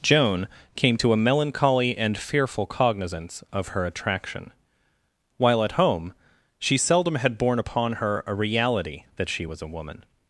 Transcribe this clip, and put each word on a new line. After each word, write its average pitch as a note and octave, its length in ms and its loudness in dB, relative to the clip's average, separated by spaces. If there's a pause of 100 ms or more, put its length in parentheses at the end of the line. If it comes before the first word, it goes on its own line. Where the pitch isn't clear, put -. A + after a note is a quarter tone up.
Joan G#2 460 2 (280)
came A#2+ 220 2
to A#2 160 4
a A2 60 6
melancholy C3 760 2
and G#2+ 220 -2
fearful C3 480 -2
cognizance F#2 880 -2
of G2 160 -4
her F2+ 180 -2
attraction. - 640 -6 (880)
While A#2+ 260 4
at G#2+ 80 -2
home F#2+ 420 0 (440)
she C3+ 200 0
seldom E3+ 380 2
had A#2+ 220 -2
borne B2 220 2
upon A#2 360 -2
her G#2 320 -2
a G#2 80 -4
reality G#2+ 680 0 (120)
that F#2 140 -4
she - 160 -6
was D#2+ 180 -8
a D#2 60 -10
woman. D#2+ 360 -12 (260)